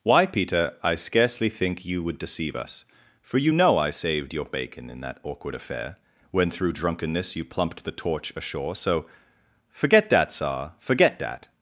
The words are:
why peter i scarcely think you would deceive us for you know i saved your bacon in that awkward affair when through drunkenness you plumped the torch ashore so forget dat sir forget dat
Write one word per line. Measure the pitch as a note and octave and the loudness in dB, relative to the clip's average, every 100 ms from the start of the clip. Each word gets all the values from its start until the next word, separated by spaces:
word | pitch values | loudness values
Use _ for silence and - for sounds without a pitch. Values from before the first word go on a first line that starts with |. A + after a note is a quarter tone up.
why | A2 C#3+ | 6 4
peter | F#3 G#2+ F2 E2+ E2 - | 4 0 0 2 0 0
i | F2+ | -2
scarcely | E2+ - A2+ A#2+ - A2+ | 0 2 4 2 2 -2
think | - F#2 F2+ | 0 -2 -2
you | F2+ F2+ | -4 -4
would | E2 D2+ | -4 -4
deceive | D#2+ - D#2 - | -4 -2 -4 -6
us | - - - _ _ _ | -10 -12 -16 _ _ _
for | _ C3 | _ 0
you | D3 | 2
know | D#3+ F3+ F2+ | 4 4 4
i | D2 | 2
saved | - E2+ D2+ C#2 | -2 -2 -2 -4
your | D2+ C#2 | -8 -6
bacon | C2+ B1 - B1 | -6 -8 -12 -14
in | B1+ | -12
that | B1+ - | -12 -10
awkward | D2 C#2+ - | -10 -8 -8
affair | B1+ - A#1+ B1 - _ _ _ | -10 -8 -8 -8 -12 _ _ _
when | F#2+ F2 | 2 2
through | - F2+ | 2 -2
drunkenness | D2+ F2 D#2 D#2+ E2 F2+ F2 | 0 -2 -2 -2 -2 -4 -6
you | |
plumped | D#2 - E2+ - | -6 -2 -2 -2
the | - | -10
torch | - F2 D2+ - - | -6 -4 -4 -6 -12
ashore | - D2 C#2+ F#2 | -8 -6 -6 -4
so | - E2 - - _ _ _ _ _ | 0 0 -2 -20 _ _ _ _ _
forget | - - G#3+ G#3+ | -4 6 6 6
dat | F#2+ D#2+ | 4 4
sir | - D2 C2 D2+ _ | 0 -2 -4 -8 _
forget | - C3 E3+ - | -2 4 4 2
dat | A#1 B1 - _ | -8 -8 -16 _